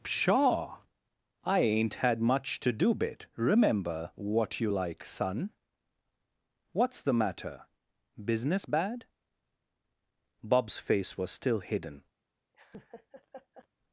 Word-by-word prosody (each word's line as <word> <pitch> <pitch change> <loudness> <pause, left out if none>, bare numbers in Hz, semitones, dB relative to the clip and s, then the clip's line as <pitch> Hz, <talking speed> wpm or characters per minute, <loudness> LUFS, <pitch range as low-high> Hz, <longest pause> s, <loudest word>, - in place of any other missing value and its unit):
"Pshaw! - - +3 0.6
I - - +2
'ain't 110 -1 +1
had 120 -3 +3
much 130 +3 +1
to 125 - +2
do 220 - +3
bit 460 0 -4
remember 90 - +2
what 105 +2 -1
you 110 -2 +1
like, 95 -4 -3
son." 115 - -3 1.2
"What's 250 +1 0
the 135 - +1
matter? 110 -6 -2 0.5
Business 115 - -1
bad?" 200 +11 -2 1.4
"Bob's" 120 -1 +2
face 95 -2 0
was 90 0 -3
still 115 -6 0
hidden. 70 -5 -6
115 Hz, 100 wpm, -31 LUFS, 100-135 Hz, 1.4 s, Pshaw